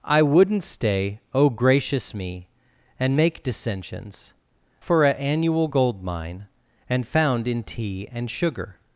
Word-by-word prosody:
I 150 +1 +4
wouldn't 185 +7 +5
stay 100 - 0
oh, 140 +2 +5
gracious 130 +2 +2
me! 90 -3 -9 0.5
and 130 +1 +1
make 160 +2 +2
dissensions, 105 -4 -5 0.5
for 165 -3 +3
a 140 - +6
annual 160 +4 0
gold 125 -9 0
mine, 90 +2 -8 0.4
and 125 -2 -1
found 130 -7 +1
in 120 -1 -2
tea 100 -3 -7
and 120 -1 -6
sugar. 120 - -4
125 Hz, 135 wpm, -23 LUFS, 100-150 Hz, 0.5 s, a